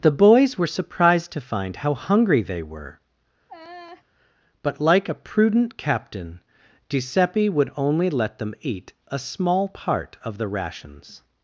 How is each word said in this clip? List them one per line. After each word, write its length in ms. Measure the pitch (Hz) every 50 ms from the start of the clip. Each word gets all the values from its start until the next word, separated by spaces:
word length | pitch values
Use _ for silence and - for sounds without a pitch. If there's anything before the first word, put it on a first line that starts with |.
The 100 | - 160
boys 460 | 147 139 196 208 226 254 277 254 -
were 100 | - 175
surprised 640 | 156 - - 175 _ - - 175 170 175 175 165 - -
to 80 | 151
find 340 | - - 117 101 95 95 92
how 180 | - - 147 147
hungry 480 | - - - 196 220 233 202 160 120
they 220 | 98 92 92 85 80
were, 360 | 76 78 76 73 71 - _ _ _ _ _ _ _ _ _ _ _ - 330 320 339 349 359 349 339 359 381 _ _ _ _ _ _ _ _ _ _ _ _
but 180 | - 147 139 -
like 300 | 151 156 175 196 196 -
a 40 | 143
prudent 640 | - _ - - 214 214 226 208 233 240 233 -
captain 640 | - - 151 127 113 - _ - 98 85 82 85 87 _ _ _ _ _ _ _ _ _
Giuseppe 640 | _ - 135 127 - - 185 180 180 - 214 208 208
would 220 | 175 147 143 - -
only 340 | - 139 143 151 160 180 185
let 280 | 156 123 110 107 _
them 160 | - 113 107 - _
eat 320 | - 147 107 92 - - _ _ _
a 100 | _ -
small 500 | 131 - - - - 180 175 180 190 196
part 520 | 196 196 - - - 143 92 80 - - _ -
of 140 | 117 104
the 100 | 101 113
rations. 760 | 98 101 98 90 82 - - - 76 71 71 - - - - _ _ _ _